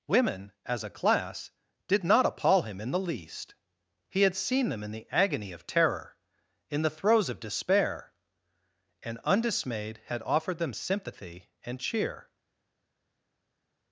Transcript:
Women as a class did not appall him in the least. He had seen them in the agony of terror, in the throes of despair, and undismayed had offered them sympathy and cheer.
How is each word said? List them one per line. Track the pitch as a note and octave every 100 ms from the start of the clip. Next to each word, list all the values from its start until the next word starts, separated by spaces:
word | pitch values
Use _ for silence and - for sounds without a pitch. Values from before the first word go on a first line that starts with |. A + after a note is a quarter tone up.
| -
Women | G3+ A#3 F#2+ G2 _
as | - A#2+
a | G#2
class | - F#3+ G#3 F#2 G2 - _ _ _ -
did | F#3+
not | F3 A#3
appall | A#3 - D3+ F#3
him | A2 G2
in | A2+
the | E3+
least. | F#3 B2+ E2 - - - _ _ _ _ _
He | F#3+
had | G3
seen | F#3+ - C4 A#3
them | A2
in | G#2
the | A2 -
agony | D3 G3 C#3+ G2
of | F2 -
terror, | E3+ D#3+ F#2+ - _ _ _ _ _ _
in | D3
the | D#3
throes | D#3 G3+ A3+ D3
of | G#2
despair, | G#2+ - - G3+ B2+ E2 - _ _ _ _ _ _ _ _ _
and | A#2+ A#2
undismayed | C#3+ G3+ A3 - C3 A2+ G#2+ A2+ -
had | A#2+
offered | A2 D3 - D#3+
them | D#3
sympathy | G#2+ - G3 - - F2+ F2 _ _
and | - B2+
cheer. | - A3+ C3 D#2 - _ _ _ _ _ _ _ _ _ _ _ _ _ _ _ _